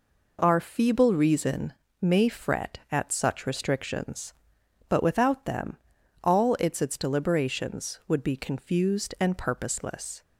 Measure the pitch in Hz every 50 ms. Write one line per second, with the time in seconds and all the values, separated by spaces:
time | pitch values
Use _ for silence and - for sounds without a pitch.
0 | _ _ _ _ _ _ _ - 175 175 170 170 - - - - 233 240 233 240
1 | 254 240 196 151 151 160 156 143 - 135 131 - - 147 - _ _ _ _ _
2 | - 175 180 190 220 240 - - - - - - - - - - _ _ 151 143
3 | - _ - - - - - - - 135 131 - - - 135 - - - - -
4 | - - - - - - _ _ _ _ _ _ _ _ _ _ _ _ - -
5 | - 165 - - 247 269 269 - _ - 127 - - - - _ _ _ _ _
6 | _ _ _ _ - 175 180 196 226 247 240 - - 165 - - 151 139 - -
7 | - 139 135 143 147 180 170 160 135 131 - - 123 - - - - - - -
8 | _ - 160 143 131 151 135 - - - 139 131 _ - 175 175 185 190 202 202
9 | - - - _ 185 180 185 - - - 123 - - 113 - - - - - -
10 | - - - - _ _ _